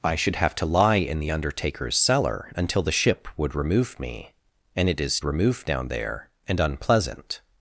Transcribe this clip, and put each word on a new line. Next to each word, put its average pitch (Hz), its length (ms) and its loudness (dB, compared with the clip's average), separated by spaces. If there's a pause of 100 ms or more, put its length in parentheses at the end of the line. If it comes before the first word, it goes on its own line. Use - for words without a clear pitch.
I 82 120 2
should 87 220 -2
have - 180 0
to - 100 -2
lie 95 300 6
in 80 240 0
the 76 120 -2
undertaker's 76 680 -4
cellar 127 580 0
until 90 260 0
the 80 100 0
ship - 440 0
would 73 180 -2
remove 80 460 0
me 62 320 -10 (420)
and 92 140 2
it 80 100 0
is 71 240 -2
remove 80 460 0
down 65 240 -2
there 55 400 -6 (180)
and 87 140 0
unpleasant. 85 800 0 (200)